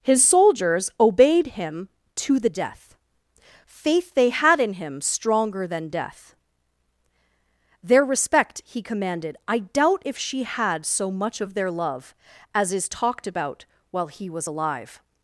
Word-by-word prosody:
His 260 +1 +6
soldiers 255 - +5
obeyed 265 +9 +6
him 175 -5 -9 0.3
to 275 -2 +1
the 230 - +1
death. - - -9 0.7
Faith 350 +3 -2
they 250 -2 +5
had 300 +4 +5
in 210 -5 -1
him 150 -6 -11
stronger 220 +1 0
than 165 -2 -7
death. - - -9 1.5
Their 255 +10 +6
respect 270 +2 +1
he 240 -3 -10
commanded. 180 -8 -6
I 230 - 0
doubt 290 - +1
if 275 -2 -6
she 265 -2 -4
had 210 -10 -3
so 195 -2 0
much 210 +4 -5
of 195 -2 -7
their 190 -3 -2
love 165 -7 -6 0.4
as 200 -2 +1
is 190 -3 -2
talked 240 -2 -3
about 145 -8 -7 0.3
while 180 -2 -4
he 180 +5 -13
was 165 0 -6
alive. 155 -6 -6
210 Hz, 145 wpm, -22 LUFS, 175-260 Hz, 1.5 s, His